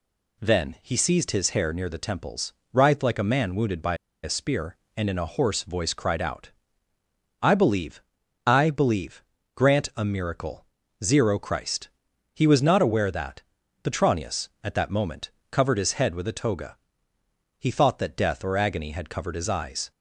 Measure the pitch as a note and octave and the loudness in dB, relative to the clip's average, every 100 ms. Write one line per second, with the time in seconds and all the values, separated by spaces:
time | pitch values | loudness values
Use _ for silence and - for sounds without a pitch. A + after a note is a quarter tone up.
0 | _ _ _ _ G#2 G#2 C#2 - - A#2+ | _ _ _ _ 2 2 2 -10 -6 -2
1 | - F3+ - G#2 F2 A2+ D#2+ E2+ F2+ E2 | 2 0 0 -2 0 0 -2 -2 -6 -6
2 | - F2+ C#2+ A1+ - _ _ B2 C#3+ D3 | -6 -6 -8 -10 -12 _ _ 4 4 4
3 | B2+ A2 G2+ C3+ G2 F#2 A2+ F2 F2 E2+ | 0 0 0 0 -2 -2 -2 -2 -4 -4
4 | _ _ D#2 - - A#2 D#2+ - _ - | _ _ -8 -6 -4 -4 -6 -12 _ -4
5 | G#2+ F#2 E2 - B2 - - F2 E2 - | -4 -2 -4 0 0 0 -4 -4 -4 -4
6 | F#2+ E2 E2 - - _ _ _ _ _ | -4 -2 -4 -6 -16 _ _ _ _ _
7 | _ _ _ _ B2+ G3 F3 G2+ D2+ - | _ _ _ _ 2 4 4 2 -4 -12
8 | _ _ _ _ - C3 D#3+ C#3+ C3+ G#2+ | _ _ _ _ 2 4 4 2 2 2
9 | D2+ - _ _ _ - C3+ C#3+ - - | -2 -12 _ _ _ 2 4 4 0 -4
10 | G#2 G2 F2 E2+ D#2+ - _ _ _ _ | -2 0 -4 -6 -8 -10 _ _ _ _
11 | F#2+ C#3+ A2 G2+ - D#2 - - - _ | 2 4 4 2 -2 -6 -4 -8 -10 _
12 | _ _ _ - D#3 C#3+ D3 F#3+ C#3+ A2 | _ _ _ 2 6 6 6 4 4 2
13 | G2+ E2+ C#2 - _ _ _ _ - - | 0 -2 -8 -12 _ _ _ _ -6 2
14 | F#3 F2+ B1 - - _ G#2 G2 E2 G2 | 2 2 -2 -8 -8 _ -6 -2 -2 -2
15 | G2 C2+ - _ _ - C3+ G#2 F#2 - | -2 -6 -14 _ _ 0 0 2 -2 0
16 | B2+ E2+ F#2 - A#2 F2 C#2 - _ _ | -2 -2 -6 -4 -4 -4 -8 -16 _ _
17 | _ _ _ _ _ _ C3 - C#3 - | _ _ _ _ _ _ -4 2 2 2
18 | F2+ - F#2 D2+ F#2+ F#2+ G#2 F2 D2+ D#2 | -6 0 -2 0 -2 0 0 -2 -6 -8
19 | E2 - E2+ E2 F2 F#2 C#2+ C2 - _ | -8 -8 -6 -6 -4 -4 -6 -10 -12 _